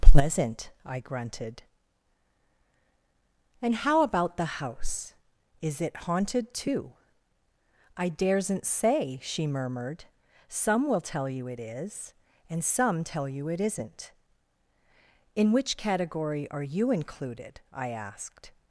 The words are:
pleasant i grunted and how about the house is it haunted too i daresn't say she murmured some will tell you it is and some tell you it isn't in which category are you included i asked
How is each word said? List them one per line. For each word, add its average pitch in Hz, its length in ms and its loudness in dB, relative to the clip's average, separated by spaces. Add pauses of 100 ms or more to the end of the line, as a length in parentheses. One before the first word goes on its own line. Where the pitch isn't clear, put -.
pleasant 135 680 10 (140)
i 131 140 -10
grunted 120 640 -12 (2000)
and 240 140 -2
how 302 260 0
about 180 360 -2
the 175 80 -4 (140)
house - 540 -4 (480)
is 151 180 -8
it 170 160 -6
haunted 202 580 -4
too 269 400 -8 (1000)
i 180 140 -6
daresn't 190 560 -2
say 147 560 -2
she - 260 -6
murmured 131 580 -8 (440)
some 233 380 -2
will 214 140 -2
tell 135 280 -8
you 131 180 -10
it 123 120 -12
is 120 540 -14 (360)
and 165 160 -6
some 196 380 -2
tell 143 260 -8
you 139 180 -10
it 170 140 -6
isn't - 500 -8 (1200)
in 214 160 0
which 269 260 -2
category 160 760 -6
are 147 120 -8
you 185 280 -4
included 131 680 -8 (100)
i 127 180 -10
asked - 640 -14 (180)